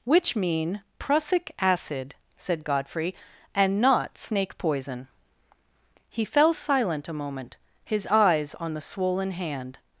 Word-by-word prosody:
"Which 310 +3 +4
mean 175 0 -1 0.2
prussic 305 +2 +1
acid," 155 -8 0 0.2
said 170 -4 -3
Godfrey, 150 +5 -2 0.4
"and 195 0 +3
not 260 +2 +3
snake 195 -4 -2
poison." 135 -5 -3 1.0
He 225 -1 -2
fell 300 +7 +5
silent 230 - 0
a 165 - -6
moment, 140 -4 -7 0.3
his 210 -2 -2
eyes 180 -9 +4
on 165 -2 -5
the 155 - -5
swollen 185 +3 -2
hand. 145 -8 -6
180 Hz, 125 wpm, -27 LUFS, 150-215 Hz, 1.0 s, fell